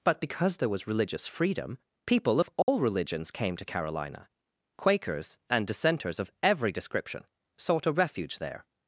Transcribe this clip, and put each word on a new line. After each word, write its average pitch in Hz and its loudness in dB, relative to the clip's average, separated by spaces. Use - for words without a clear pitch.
But 165 4
because 180 0
there 120 0
was 98 -2
religious 107 0
freedom 139 -2
people 135 4
of 170 2
all 254 2
religions 92 0
came 92 -2
to 92 -10
Carolina. 78 -6
Quakers 85 0
and 110 2
dissenters 110 0
of 98 -6
every 160 2
description - -6
sought 165 0
a 160 4
refuge 147 -2
there. 69 -8